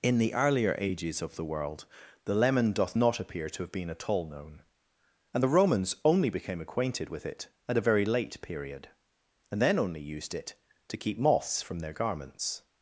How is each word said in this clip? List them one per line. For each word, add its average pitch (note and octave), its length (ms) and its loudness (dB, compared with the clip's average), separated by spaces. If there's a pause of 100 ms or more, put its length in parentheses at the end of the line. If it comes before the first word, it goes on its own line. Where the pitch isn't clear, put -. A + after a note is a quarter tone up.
In B2 140 4
the A#2 160 4
earlier B2+ 460 4
ages E2+ 420 -2
of D#2+ 140 -6
the E2+ 100 -4
world, D2+ 400 -4 (400)
the G2+ 80 0
lemon A#2 400 4
doth G2 240 0
not A#2 260 4
appear E2 300 -6
to - 140 -8
have E2+ 100 -8
been F2+ 160 -4
at E2 220 -6
all F2 180 0
known, D2+ 340 -14 (680)
and B2+ 120 4
the C3 60 4
Romans C#3 560 4
only D#3+ 260 4
became F2+ 320 -4
acquainted A#2+ 480 -2
with D#2 160 -8
it - 240 -8 (200)
at A#2+ 80 2
a A2+ 40 4
very G#2 240 4
late A2+ 360 -2
period, C#2 480 -8 (600)
and G#2 100 -2
then E3+ 160 4
only F2+ 240 -2
used D2+ 320 -8
it - 220 -8 (320)
to - 100 -6
keep G#2+ 220 -4
moths - 420 2
from F2 180 -6
their D#2 140 -6
garments. D#2 720 -6 (180)